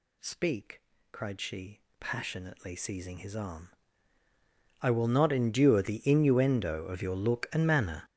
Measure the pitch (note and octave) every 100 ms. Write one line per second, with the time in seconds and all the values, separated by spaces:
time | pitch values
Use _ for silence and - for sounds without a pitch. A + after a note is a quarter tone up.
0 | _ _ - - F3 A2 - - _ _
1 | _ - G#2+ G2 - G2+ F#2+ G#2 _ _
2 | - B2 - F#2 F#2 - F#2+ F2+ - F#2+
3 | F2+ F2 G2 G#2+ G2 D#2+ F2 _ _ _
4 | _ _ _ _ _ _ _ _ C3+ A#2
5 | A#2 B2+ D#3 C3+ A#2 A2+ C#3+ G#2+ F#2+ G#2
6 | C#3 D3 D3 B2+ C3+ B2+ F2 D#2 E2+ F2+
7 | F#2 F#2 G#2+ A#2+ - D#3+ D#3+ D3+ F#2 D#2+
8 | -